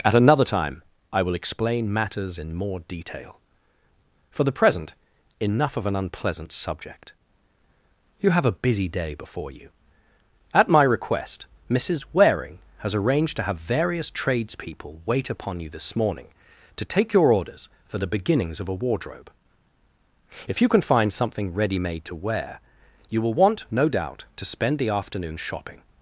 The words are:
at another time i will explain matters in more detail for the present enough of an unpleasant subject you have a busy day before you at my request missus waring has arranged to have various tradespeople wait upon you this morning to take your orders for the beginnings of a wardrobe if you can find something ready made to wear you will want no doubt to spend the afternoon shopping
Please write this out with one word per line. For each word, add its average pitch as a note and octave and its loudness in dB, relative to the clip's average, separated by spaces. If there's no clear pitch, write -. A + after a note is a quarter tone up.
at G#2 4
another C3 8
time D2+ -2
i F#2+ 2
will F2 0
explain A2+ -2
matters G#2 -2
in D#2+ -8
more F#2 -6
detail - -12
for - -2
the C3+ 2
present G2 2
enough A2 0
of G2+ -2
an G2+ 0
unpleasant F2 -4
subject - -8
you G3 4
have E3+ 2
a G#2 2
busy G2+ 0
day D#2+ -4
before C#2+ -10
you C2+ -20
at G3+ 6
my D#3 8
request - -2
missus C#3 -2
waring B2 4
has G2+ -4
arranged C3 0
to A2 -4
have F#2+ -2
various D#3+ -4
tradespeople F2 -4
wait B2 0
upon F#2+ -6
you D#2+ -8
this - -10
morning F#2+ 0
to - -4
take A3 0
your D#3+ 6
orders - 0
for - -8
the F#2+ -2
beginnings G#2 0
of F2+ -6
a F#2+ -2
wardrobe F#2 -4
if G2 0
you A#3+ 6
can G#3+ 6
find A2 4
something G2+ -2
ready F#2+ 0
made E2+ -4
to F2 -10
wear D#2+ -6
you A2+ 0
will A2+ 0
want G3 2
no C3 2
doubt E2+ -4
to - -10
spend C#3 -2
the A#2+ -2
afternoon F2+ -4
shopping - -10